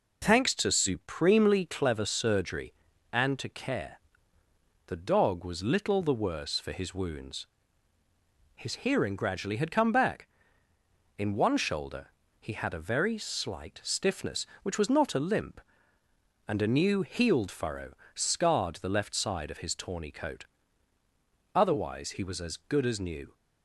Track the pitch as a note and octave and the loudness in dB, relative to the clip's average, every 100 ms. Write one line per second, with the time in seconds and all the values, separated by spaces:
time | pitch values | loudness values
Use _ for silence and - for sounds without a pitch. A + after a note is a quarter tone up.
0 | _ _ - A#3 C4 - G2+ - - F2 | _ _ 4 6 6 0 2 2 2 -2
1 | - - E3+ A3 G#3 G3+ F3 - C3+ G#2+ | -6 2 6 8 8 4 0 0 2 2
2 | G#2 - A#2 G2+ F2+ D2+ B1+ _ _ _ | -2 0 2 2 2 -6 -8 _ _ _
3 | _ A#2 C3 C#3 C3 - - A#2+ C#2 - | _ 0 2 0 -6 -8 -6 -6 -6 -14
4 | _ _ _ _ _ _ _ _ - F2+ | _ _ _ _ _ _ _ _ -10 -8
5 | F#2+ G3+ C#3+ F2+ F2+ E2+ G2+ F#3+ - G3 | 0 2 4 0 -6 -4 0 0 2 0
6 | D#3+ A#2+ G#2 D#2 D2 - - D#2 F2+ F#2 | 2 0 0 -2 -4 -6 -6 -6 -6 -4
7 | F2+ D2 C2+ - - _ _ _ _ _ | -4 -6 -10 -12 -14 _ _ _ _ _
8 | _ _ _ _ _ - G#3+ - B3 C4+ | _ _ _ _ _ -12 -10 -4 0 2
9 | A2+ G2 G#2 F#2 G2 G#2+ D#3 - A3+ A#3+ | 2 0 -2 -2 -4 -2 0 2 4 4
10 | G3+ - - _ _ _ _ _ _ _ | 2 -2 -16 _ _ _ _ _ _ _
11 | _ - G#2 G2+ G3 C#4 - D2+ C#2 C2+ | _ -4 -2 2 2 2 0 -4 -6 -10
12 | - _ _ _ - G#2+ G#2 F2 E2 B2 | -14 _ _ _ -10 -6 -4 -6 -4 -2
13 | G3+ A3 - - B2 D#2+ D#2+ - - - | 0 -4 -6 -6 -6 -8 -12 -14 -8 -2
14 | G3 - F2 - - - G3 - G#3 C#4+ | -2 -2 -6 -6 -10 -8 -6 -2 2 4
15 | D4 C3+ E3 F3 - - _ _ _ _ | 4 0 0 -2 -2 -14 _ _ _ _
16 | _ _ _ _ - G#2 G#2 C3 F#3+ G3+ | _ _ _ _ -4 0 2 2 2 0
17 | E3+ - A#3+ D3 F#2+ - E2 C#2 C2 - | -2 0 2 4 0 -4 -6 -6 -12 -16
18 | - - - - E3+ C#3+ F2 E2 F#2 G#2 | -18 -6 -4 2 2 4 0 -4 0 0
19 | G2+ - A2 F2+ D2+ D#2 E2+ - - F2 | 0 -4 -2 -4 -6 -6 -6 -6 -6 -6
20 | D#2 - D#2+ B1+ - _ _ _ _ _ | -8 -8 -8 -10 -16 _ _ _ _ _
21 | _ _ _ _ _ F3 G3 C3+ D2+ C2+ | _ _ _ _ _ 2 4 2 -2 -6
22 | D2 - F#2 F2 E2+ - _ C#3+ B2 G#2+ | -8 -6 -6 -6 -8 -10 _ 0 2 -2
23 | F2+ D2+ C2+ _ _ _ | -4 -6 -10 _ _ _